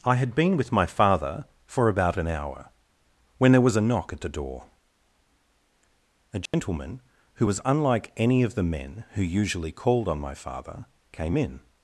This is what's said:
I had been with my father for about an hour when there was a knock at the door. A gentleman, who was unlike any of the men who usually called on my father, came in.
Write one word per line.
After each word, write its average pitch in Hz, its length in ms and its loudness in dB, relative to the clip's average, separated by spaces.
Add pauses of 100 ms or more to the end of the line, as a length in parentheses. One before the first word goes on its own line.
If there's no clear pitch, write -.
I 123 120 2
had 123 180 -2
been 175 240 2
with 127 140 -2
my 95 160 4
father 90 580 2 (220)
for 123 200 2
about 92 300 2
an 82 100 -2
hour 73 440 -6 (680)
when 131 140 6
there 127 100 8
was 123 160 4
a 107 100 2
knock 117 240 -2
at 80 100 -10
the - 80 -6
door. 65 360 -10 (1700)
A 104 60 -4
gentleman, 90 640 -6 (320)
who 117 100 0
was 101 220 0
unlike 135 500 0
any 127 260 2
of 113 140 0
the 98 80 0
men 80 400 -6 (120)
who 104 60 -2
usually 87 520 -2
called 120 340 0
on 78 100 -2
my 71 160 -8
father, - 520 -14 (260)
came 82 240 -4
in. 69 240 -4 (240)